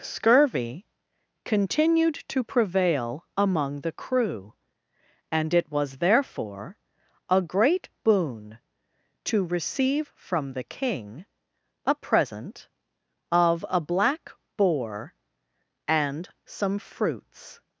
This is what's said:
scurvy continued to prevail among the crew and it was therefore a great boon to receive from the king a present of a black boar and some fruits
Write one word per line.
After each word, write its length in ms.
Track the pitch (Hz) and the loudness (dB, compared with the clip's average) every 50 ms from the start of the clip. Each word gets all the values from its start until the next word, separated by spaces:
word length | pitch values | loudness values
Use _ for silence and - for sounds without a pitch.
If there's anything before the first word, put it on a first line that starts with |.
| - | -14
scurvy 800 | - - - - 226 240 269 302 254 185 135 120 117 123 175 - _ _ _ _ _ _ _ _ _ _ _ _ | -12 -12 0 4 6 6 6 6 4 2 -4 -4 -4 -8 -10 -14 _ _ _ _ _ _ _ _ _ _ _ _
continued 680 | - 220 202 202 190 - - 311 330 330 330 330 330 294 - - | 0 0 0 0 0 2 2 2 4 4 4 2 2 0 -4 -14
to 160 | - - 262 240 | -6 -4 -4 -4
prevail 800 | - - 247 226 185 170 190 185 180 160 135 120 117 123 135 _ _ _ | 0 0 0 0 2 0 0 2 2 2 0 -2 -4 -6 -8 _ _ _
among 440 | - 202 196 185 160 143 139 143 143 | 0 2 2 2 0 0 -2 -4 -4
the 100 | 139 165 | -6 -6
crew 640 | - - - - 254 254 240 185 127 101 92 107 _ _ _ _ _ _ _ _ _ _ _ _ _ _ _ _ | -6 -6 -8 -2 0 0 0 0 -4 -8 -10 -14 _ _ _ _ _ _ _ _ _ _ _ _ _ _ _ _
and 220 | 160 160 156 156 175 | -2 0 0 4 2
it 180 | 175 170 _ | 2 2 _
was 260 | 147 147 147 139 135 | -2 -2 -2 -2 -2
therefore 800 | 131 170 180 214 269 269 - - - 117 104 98 98 104 156 202 _ _ _ _ _ _ _ _ _ _ - | 0 2 4 4 4 2 0 -6 -6 -6 -6 -6 -10 -10 -12 -12 _ _ _ _ _ _ _ _ _ _ 2
a 120 | 185 190 | 2 2
great 480 | 180 156 - 190 220 285 349 370 - - _ _ _ | 2 0 0 2 4 4 2 0 -4 -12 _ _ _
boon 540 | 226 208 196 175 139 117 110 104 107 110 - _ _ _ _ _ _ _ _ _ _ _ _ _ | 4 4 4 2 -2 -6 -8 -12 -14 -16 -18 _ _ _ _ _ _ _ _ _ _ _ _ _
to 220 | - - 208 185 | -2 0 0 0
receive 680 | 160 175 175 - - - - 262 262 277 294 302 _ _ | 0 -2 -4 -4 -4 -2 -2 0 0 0 -2 -4 _ _
from 380 | _ - - 214 160 139 135 127 | _ -8 -4 -2 -2 -2 -4 -6
the 100 | 131 123 | -8 -8
king 600 | _ - - 262 254 196 127 104 101 107 143 196 _ _ _ _ _ _ _ _ _ _ _ _ | _ -8 -6 -4 -4 -4 -4 -6 -10 -14 -14 -16 _ _ _ _ _ _ _ _ _ _ _ _
a 100 | - 285 | -2 -2
present 720 | _ - - 226 185 147 - - 107 117 185 - - - _ _ _ _ _ _ _ _ _ _ _ _ _ | _ 0 2 2 2 2 0 -4 -10 -10 -10 -12 -16 -20 _ _ _ _ _ _ _ _ _ _ _ _ _
of 340 | 170 175 175 170 170 170 - - | 2 4 4 4 2 0 -4 -4
a 100 | - 175 | -4 -4
black 520 | 151 - 175 185 208 247 294 - _ - - _ _ _ _ | -2 -2 -2 0 0 0 -2 -4 _ -20 -20 _ _ _ _
boar 560 | - 202 185 165 139 120 110 104 104 120 165 _ _ _ _ _ _ _ _ _ _ _ _ _ _ _ | 2 2 2 2 0 -2 -4 -6 -8 -10 -10 _ _ _ _ _ _ _ _ _ _ _ _ _ _ _
and 420 | - 160 156 147 143 139 156 185 - _ _ _ | 0 0 0 0 0 -4 -6 -8 -10 _ _ _
some 320 | - - - 208 190 196 | -20 -6 -4 -2 -2 -2
fruits 840 | 202 - - - - 226 175 131 107 _ _ _ - - - - - _ _ _ _ | -4 -6 -12 -6 -2 -2 -2 -2 -4 _ _ _ -20 -20 -20 -20 -20 _ _ _ _